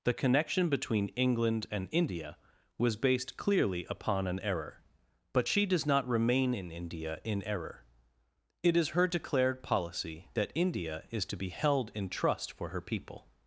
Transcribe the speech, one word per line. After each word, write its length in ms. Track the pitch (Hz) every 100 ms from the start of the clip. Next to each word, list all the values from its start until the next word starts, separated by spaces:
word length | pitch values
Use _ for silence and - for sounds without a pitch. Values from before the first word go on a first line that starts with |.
The 100 | -
connection 560 | 120 131 131 165 - 175
between 400 | 143 - 107 101
England 580 | - 127 117 113 113 104
and 180 | 101 95
India 460 | 165 151 87 76 - _ _ _ -
was 180 | 120
based 420 | 107 131 127 - -
clearly 500 | - 196 113 90 85
upon 360 | 98 - 98 95
an 140 | 92
error. 420 | 104 87 76 - _ _ _ _ _
But 160 | 127 120
she 200 | 202 202
does 200 | 180 147
not 220 | 139 123
remain 460 | 117 117 127 127
in 180 | 113 90
India 480 | 82 87 85 78 80
in 180 | 110 101
error. 420 | 98 101 80 - _ _ _ _ _ _ _ _
It 120 | 175 170
is 140 | 156
her 180 | 170 180
declared 540 | 170 - 135 127 127
policy 680 | - 107 85 - 82 80 -
that 180 | - 101
India 500 | - 180 123 80 78 -
is 160 | 113 -
to 100 | 92
be 140 | 95
held 420 | - 151 139 110
in 160 | 107 95
trust 420 | - 160 101 -
for 180 | - 85
her 120 | 90
people. 460 | - 104 - - - _